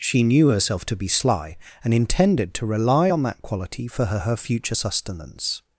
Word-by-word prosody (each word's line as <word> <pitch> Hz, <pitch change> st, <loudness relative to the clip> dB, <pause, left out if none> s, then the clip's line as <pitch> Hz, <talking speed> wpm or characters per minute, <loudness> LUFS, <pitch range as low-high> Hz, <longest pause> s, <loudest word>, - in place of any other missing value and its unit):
She 125 Hz, -3 st, +2 dB
knew 140 Hz, +7 st, +6 dB
herself 100 Hz, -7 st, +1 dB
to 115 Hz, -, -3 dB
be 95 Hz, -1 st, -7 dB
sly 90 Hz, -, +1 dB, 0.3 s
and 115 Hz, -, +1 dB
intended 120 Hz, -, +2 dB
to 115 Hz, -, -3 dB
rely 125 Hz, +12 st, +3 dB
on 170 Hz, -6 st, +1 dB
that 120 Hz, -, -4 dB
quality 100 Hz, +3 st, -8 dB
for 120 Hz, +1 st, -3 dB
her 105 Hz, -2 st, -3 dB
her 115 Hz, +3 st, -2 dB
future 115 Hz, 0 st, -4 dB
sustenance. 95 Hz, -, -4 dB
115 Hz, 185 wpm, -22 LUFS, 100-125 Hz, 0.3 s, knew